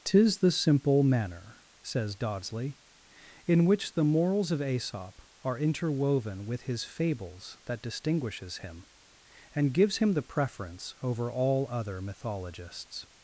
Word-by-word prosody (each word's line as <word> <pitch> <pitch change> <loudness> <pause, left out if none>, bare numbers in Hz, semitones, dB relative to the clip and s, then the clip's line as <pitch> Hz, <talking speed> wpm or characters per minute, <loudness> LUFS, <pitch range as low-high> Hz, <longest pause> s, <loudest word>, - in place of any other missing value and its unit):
"'Tis 200 +1 +6
the 185 -2 +6
simple 145 -4 +5
manner," 110 -6 0 0.3
says 110 -6 -3
Dodsley, 110 +6 -5 0.7
"in 170 0 +6
which 200 +1 +3
the 165 - +2
morals 175 +5 +3
of 165 - +1
Aesop 120 -9 -4 0.2
are 130 -2 -2
interwoven 140 - 0
with 120 +2 -6
his 120 -4 -3
fables 100 - -5
that 120 -1 -6
distinguishes 120 - -4
him, 85 0 -14 0.7
and 145 -3 +2
gives 195 +4 +5
him 215 -3 +4
the 150 - +1
preference 110 - -5
over 120 -2 -2
all 135 +2 +1
other 105 -6 -5
mythologists. 95 -4 -9
130 Hz, 130 wpm, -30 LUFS, 105-155 Hz, 0.7 s, Tis